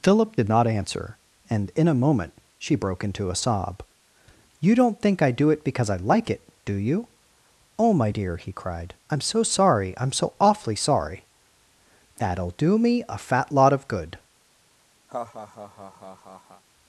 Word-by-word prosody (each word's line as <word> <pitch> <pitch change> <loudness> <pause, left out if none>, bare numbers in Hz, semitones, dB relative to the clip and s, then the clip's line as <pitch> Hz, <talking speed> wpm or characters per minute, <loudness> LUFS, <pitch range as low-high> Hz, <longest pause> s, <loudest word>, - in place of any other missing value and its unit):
Philip 220 +3 +4
did 120 - 0
not 115 +2 +4
answer, 100 -5 -5 0.3
and 105 -4 -3
in 160 +1 +4
a 165 - +4
moment 130 -1 +1 0.2
she - - -1
broke 95 0 -5
into 100 -1 -5
a 90 - -5
sob. 90 - -2 0.8
"You 190 +7 +5
don't 240 -2 +3
think 200 -4 +1
I 145 -4 +5
do 145 +5 +2
it 150 0 0
because 125 -4 -2
I 100 - -1
like 205 - +1
it, - - -5 0.2
do 100 - -5
you?" 150 - -2 0.7
"Oh, 225 +1 +4
my 135 - +2
dear," 100 -5 -5
he 95 +1 -13
cried. 90 -1 -10 0.2
"I'm 150 -3 -2
so 225 +10 +1
sorry, 185 - +3
I'm 130 +2 -3
so - - -1
awfully 205 - +3
sorry." - - -1 0.9
"That'll 90 0 -4
do 160 - +2
me 235 +1 +2
a - - -8
fat 125 +3 -1
lot 135 -1 +6
of 135 0 -2
good." 85 -8 -7
130 Hz, 160 wpm, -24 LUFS, -, 0.9 s, lot